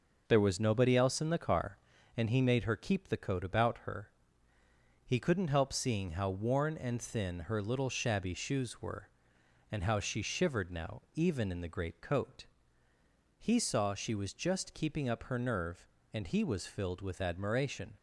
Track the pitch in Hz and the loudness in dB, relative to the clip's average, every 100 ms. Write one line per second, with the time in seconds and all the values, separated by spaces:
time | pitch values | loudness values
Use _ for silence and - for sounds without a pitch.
0 | _ _ _ 113 101 92 110 110 127 123 | _ _ _ 6 6 4 2 4 6 6
1 | 131 - 156 165 - 85 - - _ _ | 4 2 -2 -2 2 0 0 -10 _ _
2 | _ - 110 131 127 123 104 107 - 196 | _ -2 2 4 6 4 2 -2 0 -2
3 | - 110 - 92 92 107 117 - - 98 | 0 -4 -2 -2 0 2 2 0 -8 -10
4 | 101 _ _ _ _ _ _ _ _ _ | -12 _ _ _ _ _ _ _ _ _
5 | - 123 - 175 175 139 135 - 131 107 | -2 0 2 2 2 2 2 0 0 -2
6 | 95 82 98 95 113 135 151 160 131 117 | -2 -2 -2 0 0 2 0 -2 -4 -4
7 | - 117 95 87 85 110 101 131 131 - | -4 -2 -2 -4 -2 -2 0 -2 -2 -2
8 | 123 101 92 87 - 139 123 - 95 92 | 0 0 -2 -6 -2 -2 -2 -6 -10 -10
9 | - _ _ _ _ _ _ 107 95 107 | -12 _ _ _ _ _ _ -2 2 2
10 | - 113 95 - 180 123 90 87 80 - | 0 -4 -4 0 0 0 -2 -6 -8 -10
11 | _ - 175 143 101 87 85 - 82 - | _ 0 0 2 -2 -2 -4 -4 -6 -8
12 | - 139 - - - _ _ _ _ _ | -2 -2 -2 -12 -20 _ _ _ _ _
13 | _ _ _ _ - 233 - 120 101 101 | _ _ _ _ 0 2 2 2 0 -2
14 | - 107 98 - 170 185 - - 156 160 | -4 -2 -4 -4 -2 -2 -4 -4 -4 -2
15 | 131 117 - 123 123 104 85 87 - _ | -2 -2 -2 -2 0 0 -2 -6 -18 _
16 | _ - 85 196 202 95 - - 95 90 | _ -8 -2 0 0 -2 -4 -4 -4 -2
17 | 95 87 92 87 101 120 139 - 98 104 | -6 -2 -2 -2 -2 0 -2 -6 -12 -12